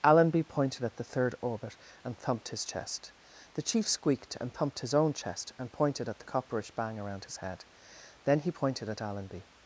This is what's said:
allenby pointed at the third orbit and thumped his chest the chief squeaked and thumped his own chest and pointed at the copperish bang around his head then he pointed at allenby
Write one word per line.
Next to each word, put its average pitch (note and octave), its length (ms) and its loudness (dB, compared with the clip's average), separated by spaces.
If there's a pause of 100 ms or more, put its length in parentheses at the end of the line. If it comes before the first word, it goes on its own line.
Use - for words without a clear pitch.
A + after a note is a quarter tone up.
allenby E3 380 8
pointed C3+ 420 0
at A#2 140 -4
the B2+ 60 -6
third B2+ 380 0
orbit A#2 360 -6 (280)
and B2 120 -6
thumped - 320 -2
his - 140 -6
chest - 480 -8 (440)
the - 80 -4
chief A3 240 0
squeaked - 520 0
and - 160 -6
thumped - 280 -4
his B2 120 -4
own D3+ 220 4
chest - 440 -8
and B2 140 -8
pointed C#3+ 340 0
at A2 120 -8
the - 80 -18
copperish B2 440 -4
bang A2 280 -6
around G2+ 260 -8
his - 120 -14
head F#2 280 -10 (600)
then D3 160 4
he E3+ 100 -2
pointed B2+ 400 -2
at G#2+ 100 -6
allenby G2+ 480 -8 (160)